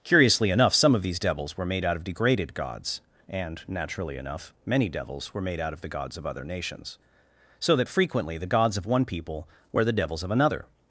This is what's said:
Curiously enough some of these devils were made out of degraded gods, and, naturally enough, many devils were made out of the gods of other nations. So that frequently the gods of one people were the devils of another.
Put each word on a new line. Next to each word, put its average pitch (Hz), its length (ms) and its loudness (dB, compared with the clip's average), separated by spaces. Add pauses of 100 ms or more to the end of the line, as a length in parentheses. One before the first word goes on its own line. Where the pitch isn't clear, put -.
Curiously 127 460 6
enough 107 240 6
some 147 220 6
of 98 80 -2
these 92 160 -4
devils 73 380 -2
were 92 80 -4
made 92 200 -2
out 85 100 2
of 82 80 -8
degraded 98 520 0
gods, 64 460 -8 (280)
and, 85 380 -6
naturally 82 500 -6
enough, 67 360 -10 (120)
many 120 240 2
devils 71 440 -8
were 101 100 -4
made 87 160 -4
out 78 140 -4
of 76 80 -14
the 85 80 -10
gods 71 280 -8
of 78 80 -12
other 65 180 -6
nations. - 540 -8 (640)
So 170 160 2
that 123 120 0
frequently 92 520 0
the 90 80 -6
gods 113 300 2
of 92 100 -6
one 127 180 2
people 78 420 -8 (240)
were 113 140 2
the 117 80 2
devils 82 300 0
of 92 80 -4
another. 123 340 2 (240)